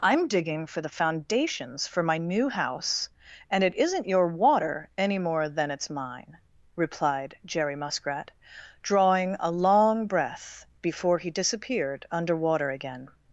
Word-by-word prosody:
"I'm 335 +6 +5
digging 165 - -1
for 165 +1 -6
the 155 - -7
foundations 160 - -1
for 175 - -1
my 160 -1 +2
new 185 +11 0
house, - - -1 0.4
and 195 -1 +3
it 185 -1 +3
isn't 350 +3 +1
your 185 -2 +4
water 170 - +2
any 195 0 +1
more 165 -3 0
than 150 0 -2
it's 140 +2 -5
mine," 135 +2 -9 0.4
replied 145 -5 -1
Jerry 155 -6 -2
Muskrat, 145 -1 -5 0.5
drawing 190 -1 +3
a 165 - -1
long 210 +5 +5
breath 400 - -3 0.2
before 175 0 +1
he 175 +1 -6
disappeared 190 - -2
under 170 0 0
water 160 -3 +1
again. 135 -1 -10
170 Hz, 145 wpm, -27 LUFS, 155-195 Hz, 0.5 s, I'm